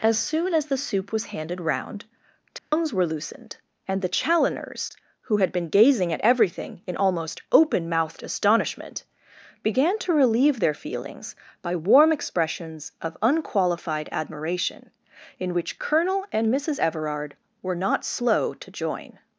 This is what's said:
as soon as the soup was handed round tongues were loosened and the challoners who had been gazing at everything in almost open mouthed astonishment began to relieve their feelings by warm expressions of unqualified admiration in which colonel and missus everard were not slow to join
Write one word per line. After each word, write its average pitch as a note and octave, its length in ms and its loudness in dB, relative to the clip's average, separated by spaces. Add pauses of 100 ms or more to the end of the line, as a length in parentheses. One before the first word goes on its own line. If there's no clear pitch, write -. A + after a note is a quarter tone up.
as A3 140 4
soon E4+ 380 -2
as D4+ 100 2
the C4+ 140 -2
soup G3 320 -4
was A3 140 -4
handed E3+ 360 -6
round D#3+ 440 -4 (500)
tongues D#4+ 360 -2
were F#3 140 2
loosened - 520 -8 (300)
and F#3+ 140 0
the F3+ 80 0
challoners - 880 -2 (300)
who G#3+ 120 0
had F#3 140 2
been F3 180 -2
gazing G#3 420 6
at D#3 100 -2
everything E3+ 680 2
in F3+ 100 -6
almost F3+ 540 -2
open A#3 360 6
mouthed E3 360 -2
astonishment - 800 0 (580)
began C#4 380 0
to F#4 140 -2
relieve C4 460 4
their D#3+ 140 2
feelings - 600 -8 (260)
by E3+ 140 -4
warm A#3+ 360 6
expressions D#3+ 880 -4
of E3 220 -6
unqualified F3+ 880 0
admiration D#3+ 800 -6 (480)
in F3+ 160 -2
which E3+ 240 -2
colonel F#4 540 0
and A3 180 0
missus C#4 300 -2
everard D3+ 580 -4 (260)
were F3+ 140 -2
not G#3+ 300 -2
slow D#3+ 480 0
to - 180 -16
join B2 460 -8 (220)